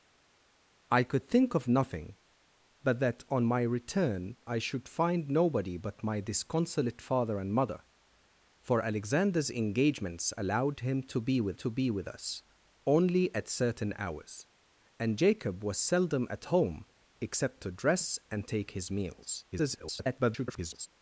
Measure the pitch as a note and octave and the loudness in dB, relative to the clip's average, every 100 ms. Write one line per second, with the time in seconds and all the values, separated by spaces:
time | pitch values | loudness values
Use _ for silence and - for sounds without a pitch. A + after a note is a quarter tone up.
0 | _ _ _ _ _ _ _ _ _ B2 | _ _ _ _ _ _ _ _ _ 2
1 | B2+ C3+ - A#3+ B3+ D#3+ A#2+ B2+ C3+ E2 | 4 0 4 4 4 2 2 2 2 -4
2 | D#2 - _ _ _ _ _ _ C3 A#2+ | -10 -16 _ _ _ _ _ _ 0 2
3 | C3 - - C3 A#2 B2 A#2+ A#2+ - G3+ | 0 -2 -2 2 2 4 2 0 -2 0
4 | D#3+ F#2 F#2 A#2+ - A#2 - C3 - - | 2 0 -6 -10 -6 -4 -2 -6 -6 0
5 | E3+ F3 C#3+ D3 F3 B2 F#2 F2 G2+ - | 2 2 0 2 4 2 -2 -4 -6 -4
6 | G#2+ G#2+ G2+ G#2 - E3 E3+ - A#2+ - | -4 -2 -2 -6 -2 -2 0 0 -2 -4
7 | - C3 A2+ G2+ G2 A2+ B2 D#2 _ _ | -2 0 2 -2 0 0 0 -4 _ _
8 | _ _ _ _ _ _ - A#2 A2+ G#2+ | _ _ _ _ _ _ 0 0 2 -2
9 | G#2 C#3+ G3+ E3+ C3+ A#2+ G#2+ G2+ D3 C#3 | 0 2 2 2 0 -2 0 4 2 2
10 | F#2 E2+ - - G2 G#2+ C#3 C#3+ B2 C3+ | -6 -4 -6 -2 0 0 0 -2 -2 -2
11 | C3 C3 A#2 C3 G2+ D#2+ B2+ A2+ C3 G2+ | -2 -2 0 2 0 -2 -4 0 0 0
12 | E2+ - - - _ _ _ _ - D#3 | -4 -8 -8 -10 _ _ _ _ 4 4
13 | F3+ F3+ F3+ - - - B2 A2+ G#2 - | 6 4 2 0 -4 0 0 0 -4 -4
14 | G2 D2+ - - - _ _ _ _ _ | -6 -6 -10 -16 -18 _ _ _ _ _
15 | A2+ G#2+ F#3 A3 A2+ F#2 G#2 G2 - F3 | -2 4 4 4 -2 -4 -4 -2 2 2
16 | F3+ C#3+ A#2+ G#2 - F3+ A2+ D#2 - _ | 2 0 -2 -6 0 2 2 -2 -14 _
17 | _ _ A2 - C3+ - G2 F2+ C3+ F3 | _ _ -6 -2 -2 -4 -10 0 2 2
18 | - - _ G#2+ - A2 G2+ G2 F2+ G2 | -2 -6 _ -6 -2 -4 -4 -8 -4 -4
19 | F2+ - - - - F2+ C#3+ - - - | -4 -8 -10 -10 -6 -2 -2 -2 -8 -4
20 | C3 - B2 A2 B2 - E2+ - - _ | -4 0 0 0 -6 -6 -8 -8 -14 _